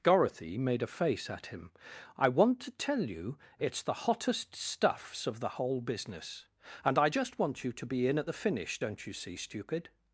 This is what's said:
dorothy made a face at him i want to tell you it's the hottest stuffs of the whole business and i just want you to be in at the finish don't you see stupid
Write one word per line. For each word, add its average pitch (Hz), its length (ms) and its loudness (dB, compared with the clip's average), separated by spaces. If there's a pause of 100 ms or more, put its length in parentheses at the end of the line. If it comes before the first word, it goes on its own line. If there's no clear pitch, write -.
dorothy 117 540 4
made 127 240 2
a 113 60 0
face - 420 -2
at 92 180 -8
him 85 240 -12 (460)
i 135 120 4
want 214 320 6
to - 100 -10
tell 240 380 -2
you 92 280 -6 (220)
it's - 240 -2
the - 100 0
hottest - 600 -2
stuffs - 720 -2
of 113 120 -4
the 120 100 -2
whole 131 320 -2
business 110 680 -8 (360)
and 135 140 4
i 151 120 6
just - 300 0
want 151 260 0
you 127 80 -2
to - 140 -10
be 123 220 2
in 147 100 2
at 147 100 -2
the 160 80 -6
finish 127 460 -2
don't 110 300 -4
you 101 60 -10
see 87 240 -10
stupid - 520 -6 (240)